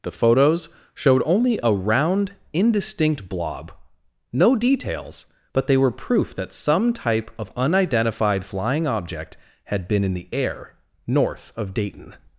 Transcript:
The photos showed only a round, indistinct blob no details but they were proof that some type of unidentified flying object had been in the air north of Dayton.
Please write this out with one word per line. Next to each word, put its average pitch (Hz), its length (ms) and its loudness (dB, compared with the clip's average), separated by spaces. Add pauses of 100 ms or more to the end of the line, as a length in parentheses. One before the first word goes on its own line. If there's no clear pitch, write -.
The 90 80 -6
photos 135 580 2 (240)
showed 131 320 2
only 233 360 2
a 117 100 2
round, 139 640 0 (200)
indistinct 160 760 0
blob 80 420 -6 (640)
no 185 220 4
details 196 800 -2 (200)
but 131 140 0
they 135 100 4
were 131 140 4
proof - 440 -2
that - 180 -6
some 214 400 0
type 113 460 -2
of 104 160 -8
unidentified 117 920 0
flying 117 420 -2
object 87 520 -6 (280)
had 95 220 -4
been 101 160 2
in 95 100 0
the 90 200 -6
air 123 420 -4 (320)
north 120 480 0
of 98 180 -6
Dayton. 104 420 -6 (240)